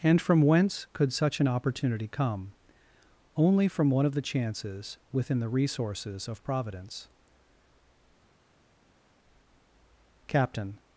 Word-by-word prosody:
And 165 +1 +6
from 170 -3 +5
whence 165 +6 +4
could 140 -4 +1
such 150 +2 0
an 140 - +4
opportunity 125 -3 -2
come? 105 -6 -4 0.8
Only 195 +5 +5
from 165 -6 +2
one 135 +1 +3
of 145 - 0
the 145 - -1
chances 110 -6 -5
within 130 0 -1
the 115 -1 -3
resources 115 -6 -3
of 115 -2 -10
Providence. 110 -7 -6 3.2
Captain 115 -8 -1
130 Hz, 110 wpm, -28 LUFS, 110-145 Hz, 3.2 s, And